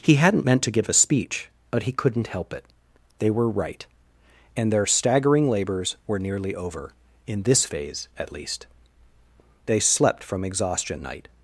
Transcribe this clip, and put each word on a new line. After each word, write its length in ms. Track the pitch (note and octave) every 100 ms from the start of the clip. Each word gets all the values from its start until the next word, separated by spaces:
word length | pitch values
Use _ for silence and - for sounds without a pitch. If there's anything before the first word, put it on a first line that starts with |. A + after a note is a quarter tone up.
He 140 | -
hadn't 320 | C#3+ F3 G3+
meant 180 | B2 B2+
to 80 | -
give 180 | G#2+ G2+
a 40 |
speech, 560 | - - C#3+ - - - _ _
but 120 | A#2+
he 80 | A#2
couldn't 380 | - C3+ A#2 A2
help 240 | F#2 -
it. 120 | - _ _ _ _ _ _
They 120 | A2
were 180 | A2 A#2
right, 360 | G2+ F#2 - - _ _ _ _ _ _
and 160 | - A2
their 160 | G#2+ G2+
staggering 640 | - B2 C3+ C#3 D3 C#3+
labors 460 | G#2 G2 F#2+ F2+ - -
were 140 | G2+
nearly 340 | G2 G2 G2
over, 380 | F2+ F2+ D#2 C#2 _ _ _ -
in 160 | G#2
this 220 | G2 C3
phase, 420 | - D#2 C#2+ - - -
at 140 | D2+
least. 360 | D2 C#2+ - - _ _ _ - _ _ _ _ _ -
They 140 | A2
slept 420 | - - C#3+ -
from 220 | - F#2+
exhaustion 560 | F#2+ F2+ F#2+ F2 - D#2
night. 300 | C2 C#2 - _